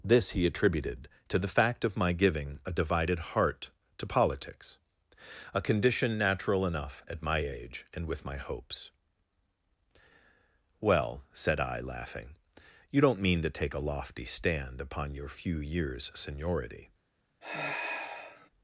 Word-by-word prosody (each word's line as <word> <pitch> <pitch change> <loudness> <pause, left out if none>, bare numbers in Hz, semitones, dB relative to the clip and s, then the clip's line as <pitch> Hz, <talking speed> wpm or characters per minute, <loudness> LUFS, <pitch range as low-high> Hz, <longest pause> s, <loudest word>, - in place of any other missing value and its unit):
This 120 0 +7
he 90 -3 +2
attributed 85 - +1 0.2
to - - +2
the 100 +1 -1
fact 115 +7 +3
of 105 -4 -1
my 90 -1 +3
giving 80 -6 +2
a 95 - -5
divided 85 0 +1
heart 80 - 0 0.3
to - - -3
politics - - 0 0.8
a - - +2
condition 115 +1 +3
natural 95 -1 +2
enough 75 -5 -5
at 80 - -9
my 80 -1 +1
age, - - -6
and 85 -2 -6
with - - -5
my - - -7
hopes. - - -7 1.9
"Well," - - +2
said 80 - +3
I, 65 -4 -1
laughing, 60 +3 -10 0.6
"you 140 - +6
don't 130 -8 +6
mean 90 -4 +3
to 80 - 0
take - - -3
a 70 - -4
lofty 70 -2 -5
stand 65 -6 0
upon 70 -1 -6
your 70 0 -9
few 80 +4 -5
years' 75 -4 -2
seniority. 80 +4 -1
85 Hz, 135 wpm, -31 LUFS, 70-95 Hz, 1.9 s, This